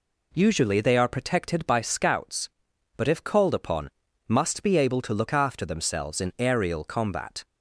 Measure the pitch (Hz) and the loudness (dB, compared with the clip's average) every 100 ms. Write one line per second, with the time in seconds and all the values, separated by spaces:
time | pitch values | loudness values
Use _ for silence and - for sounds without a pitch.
0 | _ _ _ 156 214 196 113 101 127 123 | _ _ _ 2 2 4 2 4 4 4
1 | 123 135 - 180 - 170 - 120 107 - | 2 -2 -2 -4 -2 -4 0 0 0 0
2 | 175 117 - - - _ _ _ _ - | 0 0 -4 -8 -8 _ _ _ _ -4
3 | 117 160 - 208 190 123 - 80 69 _ | -2 -2 2 2 4 0 -2 -4 -4 _
4 | _ _ - 117 160 - 208 175 135 127 | _ _ 0 0 2 -2 2 2 2 0
5 | - 107 110 147 139 - 87 80 - 80 | -2 -2 0 0 -2 -4 -6 -4 -4 -4
6 | 73 - 92 - 123 123 90 82 76 117 | -4 -4 -4 -2 0 2 0 -2 -4 -2
7 | 110 80 - - - _ | -2 -4 -8 -14 -18 _